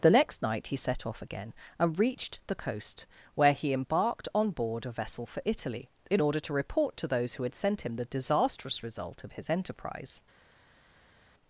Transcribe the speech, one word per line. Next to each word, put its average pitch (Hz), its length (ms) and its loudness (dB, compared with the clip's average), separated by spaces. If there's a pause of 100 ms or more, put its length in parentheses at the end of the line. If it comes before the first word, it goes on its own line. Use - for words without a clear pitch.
The 165 80 10
next 240 320 6
night 110 260 -2
he - 80 -2
set 127 300 0
off 107 160 -6
again, 104 320 -10 (260)
and 170 180 2
reached - 500 0
the 190 80 -2
coast, - 500 -6 (300)
where 143 180 8
he 143 180 -2
embarked 160 640 0
on 214 160 2
board 117 380 -4
a 123 40 -6
vessel 117 360 -4
for - 180 -8
Italy, 135 460 -4 (180)
in 196 100 4
order 147 200 2
to 151 140 -4
report - 440 0
to 160 100 -4
those 123 280 0
who 131 80 -4
had 123 120 -2
sent 202 300 0
him 117 120 -4
the 120 80 -4
disastrous 151 760 2
result 104 440 -8
of 101 80 -14
his - 160 -8
enterprise. - 720 -4 (1300)